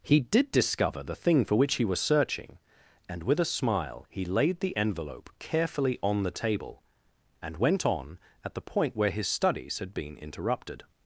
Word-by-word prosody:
He 150 +1 +6
did 235 - +2
discover - - +2
the - - -6
thing 155 -9 +4
for 105 - +1
which 135 +5 +4
he 120 - +1
was 95 -4 0
searching, 150 -3 +1 0.5
and 85 -2 -8
with 140 +5 +2
a 175 - +4
smile 100 - -2
he 95 - -5
laid 145 - +1
the 190 -1 -2
envelope 100 -8 -3
carefully 145 -6 -1
on 100 0 +1
the 90 - -1
table, 110 0 -4 0.6
and 80 -1 -8
went 150 - +2
on 75 +6 -1 0.3
at - - -8
the - - -5
point - - -1
where 105 -1 +2
his 105 -2 -2
studies - - 0
had 95 0 -8
been 75 -4 -7
interrupted. 75 0 -5
105 Hz, 185 wpm, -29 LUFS, 90-145 Hz, 0.6 s, He